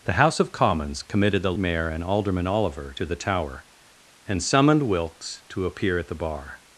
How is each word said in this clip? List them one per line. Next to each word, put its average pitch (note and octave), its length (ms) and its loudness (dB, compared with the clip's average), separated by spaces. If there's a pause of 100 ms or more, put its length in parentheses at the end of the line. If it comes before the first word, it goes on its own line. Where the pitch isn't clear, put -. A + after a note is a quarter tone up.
The - 100 -2
House C#3+ 260 4
of - 120 2
Commons D#2 520 0
committed G2+ 400 2
the F#2 140 0
Mayor E2+ 300 0
and D#2+ 160 -4
Alderman F#2+ 420 0
Oliver E2+ 500 -2
to F#2+ 100 -4
the E2 120 -4
Tower, D#2 500 -4 (600)
and F#2 160 -2
summoned C#3+ 420 4
Wilkes F2 680 -4
to F#2+ 160 -4
appear F2+ 320 0
at E2 100 -4
the F2 60 -6
bar. D2+ 480 -8 (140)